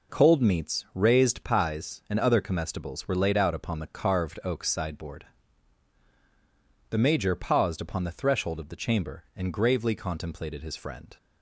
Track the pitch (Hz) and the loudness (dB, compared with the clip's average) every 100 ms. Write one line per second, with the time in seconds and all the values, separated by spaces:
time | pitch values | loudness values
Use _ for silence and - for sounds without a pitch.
0 | _ - 151 160 117 87 80 - - 92 | _ 4 6 8 4 2 -2 -8 -8 2
1 | 107 127 127 - - 113 82 78 - - | 4 6 4 0 0 0 0 -4 -10 -16
2 | _ 104 120 117 - 90 80 - 76 67 | _ 0 4 2 2 -4 -2 -6 -8 -10
3 | - 90 98 101 92 80 - 80 78 - | -4 0 2 4 2 0 -6 -6 -8 -4
4 | 95 92 80 - 92 82 - - 78 73 | 0 2 0 -4 -6 -4 -6 -4 -6 -8
5 | 76 71 - _ _ _ _ _ _ _ | -12 -12 -18 _ _ _ _ _ _ _
6 | _ _ _ _ _ _ _ _ _ 110 | _ _ _ _ _ _ _ _ _ 2
7 | 131 156 98 90 - 143 92 82 85 98 | 2 2 0 -2 0 2 2 -2 -6 -4
8 | 87 - 135 131 - 80 78 - - 113 | -4 -2 0 0 -2 -6 -8 -8 0 0
9 | 73 73 _ - 92 87 117 127 117 107 | 0 -8 _ -6 -4 0 2 2 0 -2
10 | 98 82 85 78 80 73 78 - 76 62 | -4 -4 -6 -6 -8 -6 -8 -10 -12 -12
11 | - - _ _ | -18 -20 _ _